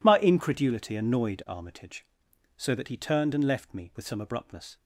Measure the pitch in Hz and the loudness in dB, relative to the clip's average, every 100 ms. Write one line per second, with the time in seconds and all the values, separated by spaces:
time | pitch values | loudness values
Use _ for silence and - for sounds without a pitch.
0 | 220 208 196 175 - 143 139 113 - 107 | 8 8 6 4 2 0 0 0 -4 -4
1 | 110 123 110 95 - 90 87 - 92 - | 0 0 0 -4 -8 -10 -10 -16 -18 -18
2 | _ _ _ _ _ _ - 123 131 123 | _ _ _ _ _ _ -4 -4 -4 -10
3 | - 151 151 147 139 131 - 95 87 - | -2 0 2 2 0 0 -6 -12 -12 -14
4 | - 104 107 120 - 82 - - | -8 -8 -6 -8 -8 -18 -18 -20